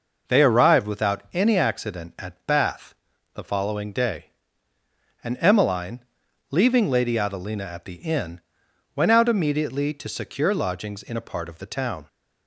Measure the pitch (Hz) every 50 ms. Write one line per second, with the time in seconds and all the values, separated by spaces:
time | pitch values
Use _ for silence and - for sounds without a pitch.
0 | _ _ _ _ _ _ 127 139 151 131 110 117 139 165 165 135 104 107 104 -
1 | 107 101 101 - - _ - 170 196 226 220 185 139 117 107 - - 110 87 87
2 | 82 82 _ - 95 90 - _ _ - 147 147 123 85 69 - - - _ _
3 | _ _ _ _ _ _ _ - 95 - 101 98 98 104 107 104 104 104 101 127
4 | 123 113 85 76 - _ _ _ _ _ _ _ _ _ _ _ _ _ _ _
5 | _ _ _ _ - 120 123 - 165 180 226 220 156 101 92 90 87 92 113 123
6 | _ _ _ _ _ _ _ _ _ _ - 160 220 247 240 247 214 156 127 123
7 | 123 120 117 110 104 101 95 92 90 104 110 104 98 87 87 87 _ - 90 87
8 | - 160 160 135 90 82 85 87 _ _ _ _ _ _ _ _ _ _ _ -
9 | 156 202 226 233 233 233 226 202 165 147 143 151 156 123 131 139 143 147 147 143
10 | - 123 - - 110 - - - 143 180 208 175 110 92 90 87 - 107 104 98
11 | - - 117 117 - - - 87 85 82 80 - 95 - - 135 131 120 95 80
12 | 76 _ _ _ _ _ _ _ _